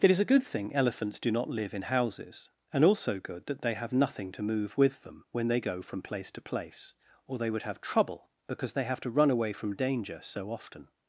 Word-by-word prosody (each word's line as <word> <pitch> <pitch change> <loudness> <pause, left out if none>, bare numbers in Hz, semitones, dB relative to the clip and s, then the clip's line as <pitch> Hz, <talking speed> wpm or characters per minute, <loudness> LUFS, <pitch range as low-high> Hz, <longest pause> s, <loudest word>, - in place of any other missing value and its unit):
It 195 - +10
is 185 0 +6
a 205 - +5
good 270 +3 +7
thing 105 - -5
elephants 120 -6 +1
do 120 - +1
not 115 +2 +1
live 105 -3 -3
in 95 - -4
houses, 125 -3 -2 0.2
and 140 - +4
also 180 - +5
good 90 -1 -10
that 145 0 -5
they 120 -2 0
have 115 +3 -6
nothing 125 -8 +1
to 95 - -10
move 105 -1 -1
with 140 -1 +4
them, - - -16
when 115 -1 0
they 120 +1 +3
go 90 -5 -4
from 95 0 -8
place 95 -2 -7
to - - -10
place, - - -7 0.3
or 130 -1 -4
they 115 -1 -1
would 110 0 -2
have - - -6
trouble, - - +1 0.2
because - - -4
they 135 -3 -1
have 130 +1 -3
to 125 - -3
run 150 +4 +6
away 115 -4 +2
from 100 0 -5
danger 130 -4 -1
so - - -7
often. - - -10
120 Hz, 240 wpm, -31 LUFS, 105-135 Hz, 0.3 s, It